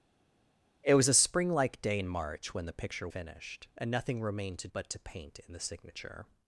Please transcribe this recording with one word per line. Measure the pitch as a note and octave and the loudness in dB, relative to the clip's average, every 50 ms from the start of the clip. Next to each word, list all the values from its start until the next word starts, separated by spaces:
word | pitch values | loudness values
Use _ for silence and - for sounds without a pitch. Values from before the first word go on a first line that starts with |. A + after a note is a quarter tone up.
| _ _ _ _ _ _ _ _ _ _ _ _ _ _ _ _ - | _ _ _ _ _ _ _ _ _ _ _ _ _ _ _ _ 6
It | C#3 | 8
was | C#3 C#3 B2 C#3 | 8 8 8 8
a | B2+ | 8
spring | - - - - F3 F3+ F3+ | 6 6 6 4 0 2 4
like | F3 D3 C3+ A#2+ - - | 4 2 2 2 -2 -2
day | - A2 G#2 G#2 | -2 0 0 0
in | F#2+ | 0
March | F2+ F2 E2+ D#2 D2+ D#2 - - - | -2 -2 -2 -4 -4 -6 -8 -10 -6
when | - F#2+ E2+ | -6 -4 -4
the | E2 | -4
picture | - - - G2 - - - | -6 -6 -6 -6 -6 -6 -8
finished, | F2 - F#2 E2+ D#2+ D2+ D#2 - - - - - - _ - | -6 -6 -8 -10 -8 -12 -14 -14 -14 -14 -14 -16 -20 _ -6
and | A#2+ A#2 | -4 -2
nothing | A#2+ B2 - - B2+ A#2 | -2 0 0 -2 -2 0
remained | A2 G#2 G2+ G#2 G2 F#2+ F2+ - | -2 -2 -2 -2 -4 -6 -6 -8
to | - F2+ - | -10 -8 -8
but | G2 F2+ _ | -8 -6 _
to | - - | -12 -10
paint | _ - - F#2+ D2+ C#2+ _ - | _ -10 -10 -10 -12 -12 _ -18
in | - - F2 | -16 -14 -12
the | E2+ | -8
signature. | - - E2+ - - - - - - - - E2 A2 _ _ _ _ | -8 -8 -8 -10 -12 -16 -14 -12 -12 -12 -12 -12 -16 _ _ _ _